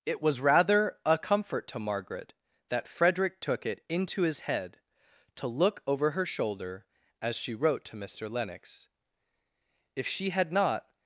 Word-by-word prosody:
It - - -3
was 150 -5 +2
rather 185 +9 +5
a 160 +1 +6
comfort 205 +5 -1
to 125 - -6
Margaret 100 -3 -6 0.4
that - - -2
Frederick 185 +2 +2
took - - -2
it - - -4
into 180 +2 0
his 160 -4 +1
head - - -4 0.6
to - - -5
look 170 - +1
over 140 +2 +2
her 185 +3 -1
shoulder 100 - -3 0.4
as 115 +1 -1
she 115 +1 0
wrote 150 +6 +1
to - - -10
Mister 105 +1 -6
Lennox. 115 0 -7 1.1
If 130 - -3
she 195 0 +1
had 185 -3 +1
not 200 +2 +1
155 Hz, 155 wpm, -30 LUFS, 115-185 Hz, 1.1 s, a